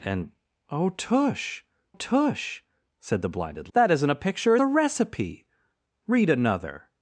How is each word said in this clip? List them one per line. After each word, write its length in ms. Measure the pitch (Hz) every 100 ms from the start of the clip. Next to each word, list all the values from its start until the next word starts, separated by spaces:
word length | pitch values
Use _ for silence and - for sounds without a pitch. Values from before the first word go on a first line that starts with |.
And 280 | 101 95 85 _ _ _ _
"Oh 200 | 147 185
Tush 720 | 185 - 254 285 - - - _ _ _
Tush!" 720 | _ - 262 294 - - - _ _ _ _
said 220 | - 104
the 60 | 90
Blinded. 400 | 90 80 76 82
"That 180 | 240 226
isn't 200 | 151 143
a 40 |
picture! 420 | 143 190 190 233 233
A 60 | 269
recipe! 800 | 294 302 - 220 - 90 - _ _ _ _ _ _ -
Read 240 | 247 190
another!" 580 | 127 120 95 78 71 - _